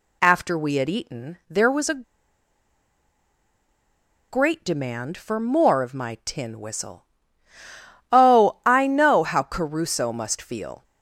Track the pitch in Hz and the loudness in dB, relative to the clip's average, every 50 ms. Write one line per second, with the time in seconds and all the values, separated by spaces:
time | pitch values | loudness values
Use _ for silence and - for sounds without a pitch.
0 | _ _ _ _ - 180 180 - - - 175 160 151 147 143 139 135 143 185 233 | _ _ _ _ 2 2 2 2 0 -6 -6 -4 -2 -2 -2 -2 -2 -2 -4 -6
1 | - _ - 113 120 143 175 _ _ _ 160 196 220 247 269 294 285 - 311 262 | -8 _ -14 -14 -14 -14 -16 _ _ _ 0 0 2 2 0 -2 -4 -4 -6 -8
2 | 240 _ _ _ _ _ _ _ _ _ _ _ _ _ _ _ _ _ _ _ | -12 _ _ _ _ _ _ _ _ _ _ _ _ _ _ _ _ _ _ _
3 | _ _ _ _ _ _ _ _ _ _ _ _ _ _ _ _ _ _ _ _ | _ _ _ _ _ _ _ _ _ _ _ _ _ _ _ _ _ _ _ _
4 | _ _ _ _ _ _ - 247 269 311 330 _ _ 180 165 143 135 123 117 120 | _ _ _ _ _ _ -2 0 0 0 -2 _ _ -6 -4 -4 -4 -6 -8 -8
5 | 123 139 185 - - - 220 220 226 233 262 330 330 240 156 135 127 120 131 135 | -10 -10 -12 -14 -10 -8 -6 -6 -4 -2 0 2 4 4 2 2 -2 -4 -6 -10
6 | 127 117 113 _ _ - - 151 127 113 110 110 107 110 110 - - 107 90 90 | -10 -10 -10 _ _ -12 -10 -8 -10 -10 -10 -12 -12 -12 -10 -10 -12 -12 -16 -20
7 | _ _ _ _ _ _ _ _ _ _ _ - - - - - - - - _ | _ _ _ _ _ _ _ _ _ _ _ -20 -20 -20 -20 -20 -20 -20 -20 _
8 | _ _ - 254 254 254 247 233 208 190 - _ _ 247 247 269 269 269 277 277 | _ _ 6 6 8 8 8 8 6 4 2 _ _ 2 2 2 2 2 2 4
9 | 302 302 247 175 160 151 156 147 135 _ - - 165 147 151 160 165 - - - | 4 4 4 4 2 0 -2 -2 -2 _ -4 -6 -6 -4 -4 -4 -4 -4 -2 -4
10 | 127 120 113 117 110 - - - - _ 127 107 85 65 58 - _ _ _ _ | -4 -4 -4 -6 -6 -6 -8 -10 -8 _ -10 -10 -10 -10 -14 -16 _ _ _ _